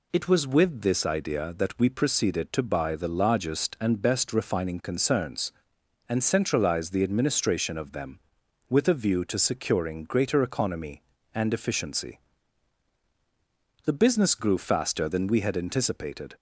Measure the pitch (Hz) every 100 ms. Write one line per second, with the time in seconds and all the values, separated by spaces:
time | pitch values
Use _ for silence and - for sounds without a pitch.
0 | _ 175 - 180 139 139 180 131 98 90
1 | 85 80 76 73 80 87 98 - 123 -
2 | 143 - 104 82 80 - 120 90 80 78
3 | 85 85 101 117 82 78 - - 113 107
4 | 120 131 - 110 - 98 92 87 - 87
5 | - 120 76 57 - _ _ _ _ _
6 | _ 120 - 196 202 131 95 82 82 95
7 | 95 101 143 - - 85 - 80 71 73
8 | 67 65 _ _ _ _ _ 135 143 151
9 | 107 90 87 101 - 127 - 104 80 80
10 | 78 123 135 147 127 - 104 85 78 71
11 | _ _ _ 113 110 110 - - 78 65
12 | 62 - _ _ _ _ _ _ _ _
13 | _ _ _ _ _ _ _ _ - 143
14 | 247 226 - - 107 92 - 90 76 -
15 | 78 92 95 113 101 90 90 135 - -
16 | 76 - 69 -